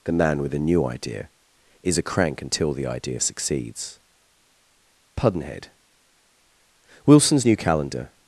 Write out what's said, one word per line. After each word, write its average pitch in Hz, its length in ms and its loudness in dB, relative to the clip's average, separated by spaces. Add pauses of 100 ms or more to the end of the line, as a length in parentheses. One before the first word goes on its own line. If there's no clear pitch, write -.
The - 80 -2
man 80 300 0
with 71 120 -4
a 71 60 -4
new 78 280 2
idea 60 420 -10 (540)
is 87 140 -2
a 82 60 -2
Crank 80 380 -2
until 71 320 -4
the 65 140 -6
idea 62 320 -8
succeeds. - 800 -6 (1160)
Pudd'nhead 73 500 -2 (1400)
Wilson's 143 400 6
New 113 140 6
Calendar. 71 560 -2 (140)